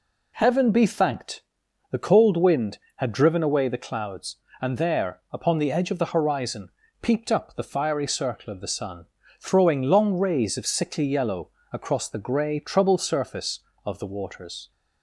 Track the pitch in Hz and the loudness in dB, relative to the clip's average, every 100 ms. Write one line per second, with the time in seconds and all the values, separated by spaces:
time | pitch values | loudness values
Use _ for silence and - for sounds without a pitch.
0 | _ _ _ - 226 247 247 208 220 - | _ _ _ 0 2 4 4 4 2 2
1 | 175 104 - - _ _ _ _ _ - | -2 -2 -10 -16 _ _ _ _ _ -6
2 | - 208 226 170 180 147 107 - _ - | 4 6 6 4 4 4 0 -6 _ -6
3 | 127 107 151 165 156 143 131 117 - 117 | -6 4 4 4 2 2 0 -2 -6 -8
4 | 104 92 - - _ - 131 123 170 147 | -6 -8 -14 -16 _ -8 -6 -2 0 0
5 | 95 - _ 151 - 160 147 151 180 180 | -2 -6 _ -4 0 0 0 -2 -2 -4
6 | 165 170 151 143 123 110 92 _ _ _ | -2 0 0 -2 -4 -8 -14 _ _ _
7 | - 226 - 220 - - - 139 151 147 | 0 0 0 -2 -2 -10 -6 -4 -2 -2
8 | 143 - 135 113 - 95 98 - 104 87 | -4 -2 -4 -6 -12 -10 -8 -8 -8 -12
9 | - _ _ _ - 190 175 143 131 196 | -18 _ _ _ 0 4 4 2 4 4
10 | 214 180 190 156 107 - - - - - | 4 0 0 0 0 -2 -6 -4 -4 -4
11 | 143 139 117 92 80 _ _ 117 - - | -2 0 -2 -4 -8 _ _ -12 -4 -4
12 | - 110 101 139 151 151 - 190 190 185 | -4 -10 -4 -2 -2 -4 0 2 4 2
13 | - 151 123 98 - - _ _ 104 98 | 0 -2 -4 -6 -8 -10 _ _ -10 -8
14 | 98 98 95 - - - - _ _ _ | -8 -8 -10 -12 -16 -16 -18 _ _ _